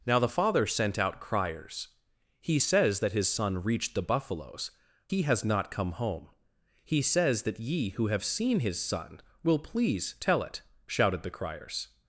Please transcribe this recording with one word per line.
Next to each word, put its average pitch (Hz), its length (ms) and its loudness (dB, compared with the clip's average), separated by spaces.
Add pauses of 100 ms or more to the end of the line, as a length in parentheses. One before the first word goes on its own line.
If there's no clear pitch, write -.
Now 123 140 4
the 120 100 4
father 180 360 4
sent 104 320 0
out 95 220 0
criers. 87 680 -4 (500)
"He 156 200 0
says 131 420 4
that 104 120 0
his 101 160 2
son 95 340 0
reached 110 320 -2
the 95 80 -2
buffaloes, 87 720 -4 (380)
he 190 120 0
has 135 220 2
not 107 260 0
come 92 220 -2
home. 98 360 -4 (560)
He 147 180 2
says 143 400 2
that 107 160 -4
ye 120 320 -2
who 110 180 0
have 101 160 0
seen 226 360 0
his 101 200 -2
son 82 400 -6 (220)
will 160 160 4
please 156 640 -2
tell 151 220 2
it," - 200 -10 (240)
shouted 92 360 2
the 90 80 -6
criers. - 580 -10 (200)